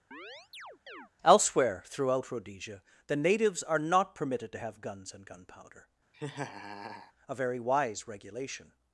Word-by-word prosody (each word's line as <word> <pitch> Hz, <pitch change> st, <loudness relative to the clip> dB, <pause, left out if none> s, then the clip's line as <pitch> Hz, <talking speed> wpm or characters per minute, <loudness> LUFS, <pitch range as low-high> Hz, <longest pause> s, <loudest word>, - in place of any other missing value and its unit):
Elsewhere -, -, +6 dB
throughout 130 Hz, -1 st, -2 dB
Rhodesia 100 Hz, -3 st, -11 dB, 0.2 s
the 145 Hz, -, -1 dB
natives 190 Hz, +4 st, +2 dB
are 160 Hz, 0 st, 0 dB
not 185 Hz, +5 st, +2 dB
permitted 135 Hz, -7 st, -5 dB
to -, -, -10 dB
have 110 Hz, -2 st, -10 dB
guns 95 Hz, -2 st, -12 dB
and 100 Hz, -1 st, -21 dB
gunpowder, 90 Hz, -2 st, -22 dB, 1.4 s
a -, -, -7 dB
very 125 Hz, -1 st, -3 dB
wise 120 Hz, -4 st, -1 dB
regulation. 105 Hz, +6 st, -11 dB
125 Hz, 115 wpm, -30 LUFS, 100-150 Hz, 1.4 s, Elsewhere